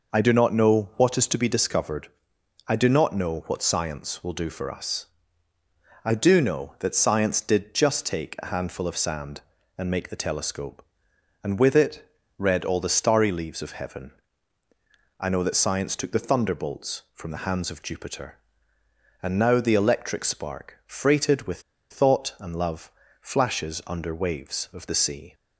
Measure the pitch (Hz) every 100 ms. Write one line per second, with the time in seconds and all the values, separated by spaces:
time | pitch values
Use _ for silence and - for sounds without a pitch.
0 | _ 107 113 120 120 107 110 110 101 -
1 | 127 - - 117 120 113 - 87 76 76
2 | - _ _ _ _ _ - 113 123 139
3 | 156 98 87 82 - - - 92 82 71
4 | - - 90 82 82 - 67 69 - -
5 | - _ _ _ _ _ _ _ _ -
6 | 110 113 160 185 120 73 69 - 95 -
7 | 120 110 107 - - 107 - - 147 -
8 | - 87 73 - - 92 90 - 87 85
9 | - 76 71 73 _ _ _ - 92 90
10 | - 90 87 76 69 - 71 - _ _
11 | _ _ _ _ 101 98 131 151 139 -
12 | _ _ _ _ 98 90 95 90 85 -
13 | - 110 107 87 82 - 73 - 71 67
14 | 65 _ _ _ _ _ _ _ _ _
15 | _ _ 95 92 90 - 104 95 95 -
16 | 95 110 - 131 98 78 78 67 - -
17 | _ - 82 76 95 92 87 80 - 82
18 | 87 - 71 - _ _ _ _ _ _
19 | _ _ 92 95 117 123 117 104 104 -
20 | - - - - 73 69 - - _ -
21 | 139 147 - 135 - 87 - _ _ -
22 | 135 131 - - 95 85 87 80 - _
23 | _ _ - 143 123 - 80 82 - 87
24 | 82 82 90 73 65 - - 90 - 80
25 | - 71 69 _ _